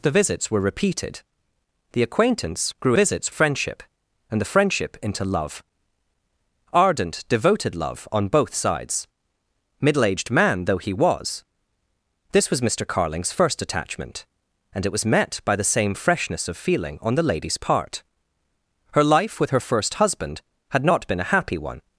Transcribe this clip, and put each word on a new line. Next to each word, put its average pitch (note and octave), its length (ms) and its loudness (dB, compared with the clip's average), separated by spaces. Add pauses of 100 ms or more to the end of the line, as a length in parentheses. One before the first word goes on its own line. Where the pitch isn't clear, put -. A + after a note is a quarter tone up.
The D3 100 2
visits D#3+ 380 2
were G#2 120 2
repeated; - 600 -2 (680)
the A#2+ 100 0
acquaintance G#3 800 0
grew C3 160 4
visits F#3+ 380 2
friendship, - 540 0 (480)
and A2 100 0
the G2+ 100 -2
friendship F#3+ 520 0
into G2+ 240 -4
love E2 340 -4 (1120)
ardent, D3+ 560 2
devoted A#2+ 460 2
love D2 360 -6
on G2+ 180 0
both C#3+ 260 2
sides. C#2+ 520 -4 (720)
Middle C#3+ 280 4
aged F#2+ 240 -2
man C3 340 2
though F#2 140 2
he G2 160 -6
was, B2+ 500 -2 (880)
this G3 160 2
was C3 140 0
Mister A2 240 -2
Carling's E2+ 460 -2
first - 280 0
attachment, - 640 -8 (500)
and G2 120 -2
it F#2+ 60 0
was G#2 120 -4
met C3+ 400 0
by G#2+ 100 2
the G2+ 160 0
same G#2 220 2
freshness - 560 -2
of F2 80 -8
feeling F#2+ 460 -2
on A#2 140 0
the E3 120 2
lady's E2+ 300 -4
part. - 440 -2 (920)
Her D3 120 4
life D#3 340 4
with D#3 120 0
her C3 100 2
first - 360 -2
husband E2 460 -2 (280)
had C3 160 0
not E3+ 240 2
been F2+ 100 0
a - 160 0
happy F3 220 0
one. C2+ 240 -8 (180)